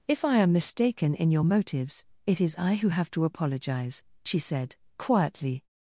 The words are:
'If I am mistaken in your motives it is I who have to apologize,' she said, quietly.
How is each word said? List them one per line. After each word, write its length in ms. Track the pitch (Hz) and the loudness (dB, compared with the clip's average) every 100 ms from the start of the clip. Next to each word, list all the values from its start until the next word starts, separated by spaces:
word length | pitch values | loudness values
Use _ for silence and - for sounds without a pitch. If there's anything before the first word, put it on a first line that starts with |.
| - | -2
'If 180 | 294 | -2
I 120 | 302 247 | 2 4
am 140 | 185 | 4
mistaken 640 | 175 - - 247 - 151 | 4 2 2 0 2 -2
in 160 | 147 160 | 2 2
your 120 | 156 | 2
motives 640 | 156 208 190 139 127 - - - - | 2 2 0 -4 -4 -8 -12 -8 -4
it 140 | 185 | 0
is 160 | 170 156 | 0 0
I 180 | 180 208 | -2 0
who 140 | 208 | 0
have 220 | 165 165 | 0 -2
to 140 | 160 160 | -2 -2
apologize,' 800 | - 151 135 139 127 123 131 - - | -2 -4 -4 -4 -4 -4 -8 -14 -12
she 160 | - 151 | -4 -2
said, 360 | - 139 127 - - - | -2 -4 -6 -12 -20 -12
quietly. 680 | - 226 151 - 135 131 _ _ | 0 2 2 -2 -6 -6 _ _